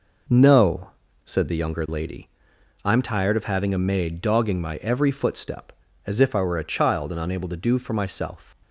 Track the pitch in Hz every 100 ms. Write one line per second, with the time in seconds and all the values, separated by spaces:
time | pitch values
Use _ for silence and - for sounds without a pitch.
0 | _ _ - 123 139 135 95 80 - _
1 | _ _ - - 80 82 80 82 78 78
2 | 78 - - _ _ _ _ _ 101 117
3 | - 107 95 110 - 95 98 95 92 98
4 | 85 85 107 113 110 90 80 78 107 127
5 | 143 135 120 - - - - _ _ _
6 | - 104 131 104 92 85 78 - 147 87
7 | 76 85 85 92 85 85 117 127 - 110
8 | 95 - 80 - - _ _